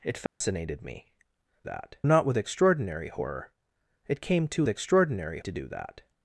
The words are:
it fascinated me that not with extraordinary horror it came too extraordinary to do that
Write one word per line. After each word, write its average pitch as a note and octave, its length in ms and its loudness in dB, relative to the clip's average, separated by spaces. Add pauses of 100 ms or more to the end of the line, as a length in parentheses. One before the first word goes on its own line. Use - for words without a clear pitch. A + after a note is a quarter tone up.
it - 140 -4
fascinated E2 640 -4
me - 240 -14 (580)
that - 420 -10
not D#3 200 6
with B2+ 120 0
extraordinary G#2 720 2
horror C2 420 -6 (560)
it C#3 140 -2
came E3+ 260 2
too D3+ 200 2
extraordinary G#2 760 2
to F#2+ 80 -6
do C2 160 -6
that G1+ 340 -10 (220)